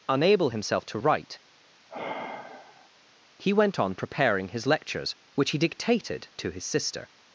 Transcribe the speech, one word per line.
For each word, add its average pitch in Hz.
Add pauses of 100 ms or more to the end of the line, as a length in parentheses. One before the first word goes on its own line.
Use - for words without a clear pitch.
Unable 160
himself 110
to -
write, 110 (2000)
he 196
went 208
on 95
preparing 104
his 113
lectures, 98 (180)
which -
he 156
dictated - (100)
to 98
his 87
sister. - (240)